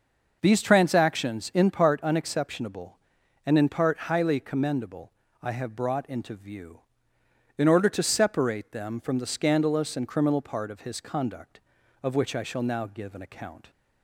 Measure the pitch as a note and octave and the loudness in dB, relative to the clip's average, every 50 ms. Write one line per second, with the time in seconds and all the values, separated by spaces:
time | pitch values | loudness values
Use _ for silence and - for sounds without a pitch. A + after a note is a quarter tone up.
0 | _ _ _ _ _ _ _ _ - F#3 A3 G3+ - - G#3 G3 F3+ D3+ - F3 | _ _ _ _ _ _ _ _ 4 4 4 4 6 6 6 6 8 6 4 4
1 | D#3+ D#3+ - - - B2 A2 A2 - - _ F#3 F#3 G3 - - E3+ D#3 D3 D3 | 4 4 0 -2 -4 -4 -4 -6 -8 -2 _ 4 4 4 4 4 4 4 4 2
2 | - D#3 D#3 E3 - - - D#3+ C#3+ - - - B2 G#2 F#2+ G2 F2 F2 _ _ | -2 0 0 0 -2 -2 -4 -4 -4 -4 -6 -8 -8 -8 -8 -12 -14 -16 _ _
3 | _ _ _ _ _ _ _ _ _ C#3 D3+ D#3 D3 C#3+ - - E3 D#3+ D#3 - | _ _ _ _ _ _ _ _ _ 2 4 4 4 4 2 2 0 0 0 -2
4 | - - E3 E3+ E3+ E3 D3+ B2+ _ - - C3+ C#3 D3 D3 C3+ A2 F#2 F#2 F2 | -4 -2 0 0 2 0 0 -2 _ -4 -4 -2 -2 -2 -2 -4 -6 -8 -14 -16
5 | E2+ - _ _ _ _ _ _ - B2 A2+ B2 C3 A#2 A2 A#2 B2 B2 C3 C#3+ | -18 -20 _ _ _ _ _ _ -8 -8 -6 -6 -8 -8 -6 -4 -4 -2 -2 -4
6 | C3+ - C3+ A#2+ G#2 - A2+ G2 G2 G2+ G#2 G2 F2 E2 E2 - _ _ _ _ | -6 -6 -8 -8 -8 -8 -14 -14 -12 -14 -14 -14 -14 -16 -20 -20 _ _ _ _
7 | _ _ _ _ _ _ _ _ _ _ _ - D3 D#3 E3 F3+ F#3+ G#3 - - | _ _ _ _ _ _ _ _ _ _ _ 2 4 6 6 6 4 2 0 0
8 | F3 - - - A3 G#3 - E3 C3+ A#2+ A2 G#2+ - _ - A2+ G#2 G#2+ A2+ A#2 | -2 -2 2 2 0 2 2 0 0 0 -2 -4 -8 _ -12 -10 -8 -8 -8 -6
9 | _ - C3 B2+ B2 - - - - D3+ D3+ D#3 D#3 D#3 D3+ D#3 D3+ - - C3+ | _ -2 -2 -2 -2 -6 -6 -2 0 2 2 4 2 2 0 0 -2 -4 -6 -8
10 | B2 - - D#3 D3 D3 D3 C#3+ C#3 - - A2 G#2+ G#2 G#2 - - B2+ A2+ - | -8 -4 0 0 2 2 0 -2 -4 -6 -8 -8 -8 -8 -12 -12 -12 -12 -12 -12
11 | - - - D3+ C3 A#2 G2 E2+ - _ _ - _ _ _ _ _ _ _ _ | -12 -8 -6 -4 -4 -4 -6 -8 -18 _ _ -20 _ _ _ _ _ _ _ _
12 | - C3+ C3 C#3 B2+ - - B2 G#2+ - - C3 A#2+ B2 A#2+ A#2 A2 G#2 G2+ - | -6 -2 0 0 -2 0 -4 -8 -8 -6 -6 -4 -4 -2 -2 -4 -6 -8 -10 -12
13 | G#2 G2 F#2+ F#2+ F#2+ _ - - - F2+ D#2 - - - _ _ _ _ _ _ | -12 -12 -12 -14 -16 _ -14 -14 -14 -14 -14 -18 -20 -20 _ _ _ _ _ _